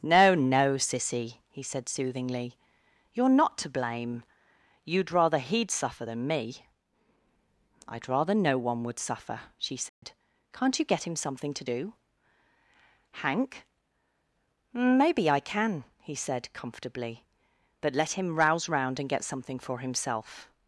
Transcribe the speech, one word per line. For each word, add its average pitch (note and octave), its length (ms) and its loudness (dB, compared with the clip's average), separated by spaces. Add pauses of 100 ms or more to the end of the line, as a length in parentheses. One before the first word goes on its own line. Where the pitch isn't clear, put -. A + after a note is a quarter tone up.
No, F#3 300 8
no, C3+ 440 4
sissy," A#2+ 720 -4
he - 140 -14
said B2+ 260 -8
soothingly." B2+ 680 -4 (580)
You're B3 140 2
not C4+ 300 6
to - 100 -8
blame. A#2+ 540 -4 (640)
You'd F3 260 0
rather E3 300 4
he'd F#3+ 320 0
suffer - 340 -4
than A#2 220 -4
me."" B2+ 400 -4 (1200)
I'd A2+ 180 -12
rather D#3 280 0
no D3+ 240 4
one A#2+ 240 -2
would A#2+ 160 -6
suffer," - 420 -6 (160)
she - 180 -8
said. - 380 -12 (400)
Can't C4 260 0
you D#4+ 60 0
get - 220 0
him E3+ 100 -4
something C#3+ 380 -6
to C#3 100 -10
do. C3+ 320 -4 (1200)
Hank?"" - 560 -4 (1040)
Maybe B3+ 560 4
I C#3 100 4
can," G#3 440 -2 (160)
he D3 160 -10
said, B2+ 380 -6
comfortably," A#2 760 -10 (540)
but C#3+ 120 -2
let D#3 240 0
him F3 180 -2
rouse D#3+ 320 4
round C3 300 0
and C#3 100 -4
get C3 160 -2
something C3 360 -8
for B2+ 180 -6
himself. B2 720 -6 (180)